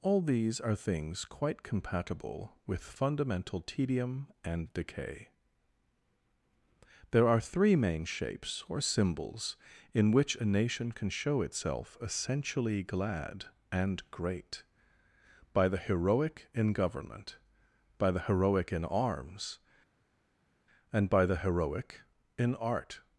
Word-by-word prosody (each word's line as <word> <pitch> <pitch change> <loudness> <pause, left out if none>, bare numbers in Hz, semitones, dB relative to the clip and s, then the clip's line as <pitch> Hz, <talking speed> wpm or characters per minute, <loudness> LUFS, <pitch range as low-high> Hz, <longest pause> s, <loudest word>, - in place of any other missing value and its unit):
All 195 0 +4
these 115 -5 +2
are 110 -2 0
things 85 -3 -3
quite 145 +1 -3
compatible 95 -4 -5
with - - -3
fundamental 130 - -2
tedium 130 - -2
and 85 -1 -5
decay. - - -7 1.8
There 115 +1 +8
are 115 0 +7
three 190 - +5
main 85 - +2
shapes - - -4
or - - -3
symbols 90 -8 0 0.4
in 105 -1 +6
which 140 +6 +5
a 120 - -3
nation 120 +4 +2
can 110 -3 -4
show 140 +8 +1
itself - - -4
essentially 125 -6 -1
glad 95 -4 -4 0.3
and 95 0 0
great 90 0 -6 0.9
by 95 -1 +6
the 100 +1 0
heroic 100 - +1
in 110 -2 +3
government, 95 -4 -3 0.6
by 95 - +5
the 90 0 0
heroic 95 0 +3
in 85 -1 -1
arms, - - -2 1.3
and 100 -3 +3
by 95 -1 +7
the 95 0 +2
heroic 85 -1 -2 0.3
in 120 0 +3
art. 120 -2 -3
105 Hz, 115 wpm, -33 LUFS, 90-125 Hz, 1.8 s, There